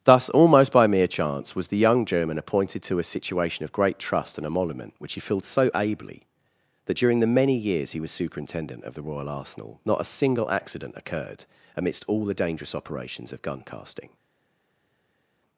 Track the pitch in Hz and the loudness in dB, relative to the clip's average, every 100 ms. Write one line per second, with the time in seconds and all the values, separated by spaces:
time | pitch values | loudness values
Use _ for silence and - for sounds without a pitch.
0 | - 127 - 139 165 139 135 127 110 98 | 8 8 8 6 8 8 8 6 6 4
1 | 90 - 76 69 - 95 87 104 110 123 | 2 2 -2 -2 -6 -8 -4 2 4 4
2 | 110 90 80 78 - 101 95 90 - 90 | 2 0 0 -4 -2 -2 -2 -6 -4 -2
3 | 82 - - 90 85 - 76 - 98 - | -2 -6 -4 -2 -2 -4 -6 0 0 0
4 | - 90 - - 76 85 87 65 55 _ | -2 -2 -2 -8 -4 -2 -2 -4 -12 _
5 | 73 - - 101 - - 131 92 107 107 | -12 -10 -4 -4 0 0 2 0 -2 -4
6 | 104 - _ _ _ _ _ _ - 92 | -10 -18 _ _ _ _ _ _ -6 2
7 | 123 120 113 127 135 127 104 85 67 78 | 4 4 4 4 4 2 0 -2 -2 -6
8 | 78 - 82 - 76 82 73 60 60 73 | -8 -4 -4 -4 -8 -6 -6 -10 -12 -10
9 | 76 71 71 71 64 - 53 - - - | -8 -8 -6 -8 -10 -14 -16 -8 -2 0
10 | - - 139 117 107 98 - - 62 - | -2 0 2 2 0 -2 -4 -10 -12 -14
11 | - 82 55 52 - _ _ - 90 - | -8 -8 -8 -14 -20 _ _ -4 -4 -4
12 | - 107 101 92 90 80 73 76 - 71 | -2 -2 -2 -2 -2 -4 -6 -8 -8 -10
13 | 64 - 60 65 - 67 - 53 50 - | -8 -12 -12 -10 -10 -10 -12 -16 -14 -16
14 | - _ _ _ _ _ _ _ _ _ | -18 _ _ _ _ _ _ _ _ _
15 | _ _ _ _ _ | _ _ _ _ _